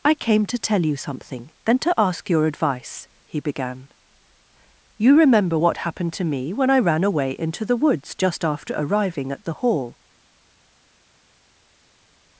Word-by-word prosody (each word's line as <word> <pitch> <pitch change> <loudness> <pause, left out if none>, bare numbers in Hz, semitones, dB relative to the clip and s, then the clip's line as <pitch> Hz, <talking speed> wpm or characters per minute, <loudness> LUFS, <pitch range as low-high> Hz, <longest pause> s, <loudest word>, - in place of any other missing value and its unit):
"I 295 +2 +6
came 215 -6 +2
to 245 - -3
tell 210 -6 0
you 150 -2 0
something 135 -1 -10
then 235 +3 +3
to 350 +5 +1
ask 185 -5 0
your 160 -3 +3
advice," 145 -5 -3 0.2
he 150 - -5
began. 130 -3 -6 1.1
"You 255 +7 +7
remember 215 - +5
what 170 +2 +2
happened 170 0 -4
to 185 - -3
me 145 +1 -3
when 265 +3 +1
I 270 - +6
ran 170 -5 +2
away 140 -9 0
into 160 +6 -4
the 245 +2 +1
woods 255 - 0
just 185 -3 -1
after 150 -2 -3
arriving 150 -4 -1
at 140 - -8
the 165 - -5
Hall?" 145 - -2
170 Hz, 155 wpm, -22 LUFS, 145-215 Hz, 1.1 s, You